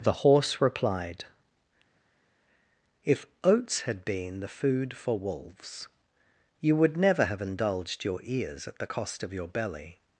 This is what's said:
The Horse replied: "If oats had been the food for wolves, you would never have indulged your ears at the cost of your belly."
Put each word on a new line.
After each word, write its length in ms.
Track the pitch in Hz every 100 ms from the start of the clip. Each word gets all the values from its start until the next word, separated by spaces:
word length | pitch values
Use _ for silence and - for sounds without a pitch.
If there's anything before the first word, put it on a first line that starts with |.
The 200 | - -
Horse 340 | 143 143 - -
replied: 640 | 131 - 113 92 87 85 - _ _ _ _ _ _ _ _ _ _ _ _ _ _ _ _ _
"If 200 | - 143 - _
oats 380 | 180 226 247 -
had 220 | - 98
been 360 | 101 95 90 95
the 80 | 98
food 480 | - 139 131 131 -
for 200 | -
wolves, 760 | 107 95 78 - - - - - _ _ _ _ _ _ _
you 160 | 151
would 220 | 156 160 160
never 300 | 196 170 101
have 160 | 98
indulged 600 | 98 92 107 92 87 -
your 160 | 104 90
ears 440 | - 131 80 71 -
at 120 | -
the 80 |
cost 400 | 104 - 101 -
of 100 | 92
your 140 | 95 85
belly." 500 | 113 110 76 78 87 _